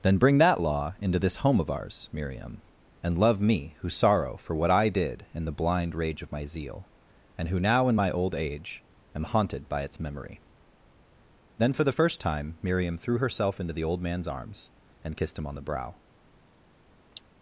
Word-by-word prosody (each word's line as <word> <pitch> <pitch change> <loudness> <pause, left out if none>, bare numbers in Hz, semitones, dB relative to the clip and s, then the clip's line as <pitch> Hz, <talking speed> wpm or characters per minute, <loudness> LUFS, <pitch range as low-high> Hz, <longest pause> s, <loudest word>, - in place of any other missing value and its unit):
"Then 95 0 +5
bring 135 +5 +7
that 170 +3 +7
law 75 +2 -1
into 90 -3 0
this 95 -2 +2
home 140 0 +4
of - - -2
ours, - - -5
Miriam, 75 -4 -9 0.4
and 85 -1 -1
love 110 +1 +5
me 95 -8 +1
who - - -5
sorrow - - +4
for 85 - -6
what 85 +3 +2
I 105 +4 +6
did 95 -4 -2
in 80 +1 -6
the 80 - -4
blind 85 +1 -1
rage 80 -2 -3
of - - -13
my 75 0 -6
zeal, 70 -1 -10 0.5
and 85 - -4
who 95 0 0
now 120 +7 +4
in 120 -3 +4
my 100 -3 +3
old 90 0 -1
age 75 -2 -6 0.3
am 80 - -5
haunted 105 -1 -1
by 70 -1 -3
its 70 - -7
memory." 70 -5 -9 1.2
Then 120 +4 +3
for 155 - +2
the 135 - +3
first 160 +6 +3
time 75 0 -4
Miriam 90 -2 -1
threw 120 +8 -1
herself 105 -6 +1
into 85 -3 -5
the 80 0 -4
old 85 +2 -2
man's 85 0 -4
arms - - -8 0.3
and 80 -2 -8
kissed - - 0
him 75 - -6
on 70 0 -9
the 70 - -11
brow. - - -7
85 Hz, 195 wpm, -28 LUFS, 80-105 Hz, 1.2 s, bring